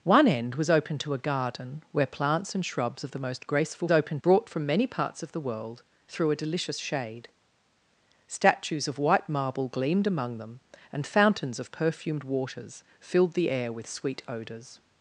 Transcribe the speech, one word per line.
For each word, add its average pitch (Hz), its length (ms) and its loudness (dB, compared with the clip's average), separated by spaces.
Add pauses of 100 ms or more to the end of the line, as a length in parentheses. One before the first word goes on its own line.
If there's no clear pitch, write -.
One 254 240 8
end 123 280 2
was 151 140 0
open 156 300 4
to 147 140 -4
a 131 60 -2
garden, 131 720 -4
where 131 160 2
plants 156 480 -2
and 185 100 -2
shrubs 127 380 -4
of 139 80 -10
the 147 80 -8
most 127 260 -8
graceful 151 460 -2
open, 156 320 2
brought 185 260 4
from 156 160 -4
many 170 220 2
parts - 360 -6
of 160 100 -12
the 165 80 -6
world, 113 420 -8 (240)
threw 156 240 0
a 151 40 2
delicious 156 440 -4
shade. 120 500 -6 (960)
Statues - 640 2
of 127 80 -6
white 151 320 2
marble 135 400 -2
gleamed 160 380 0
among 123 320 -2
them, 113 220 -14 (300)
and 147 140 -6
fountains 202 540 4
of 123 120 -8
perfumed 160 520 -2
waters 131 600 -6 (160)
filled 180 360 2
the 165 160 2
air 123 200 -2
with 113 160 -10
sweet - 400 -6
odours. 113 520 -10 (220)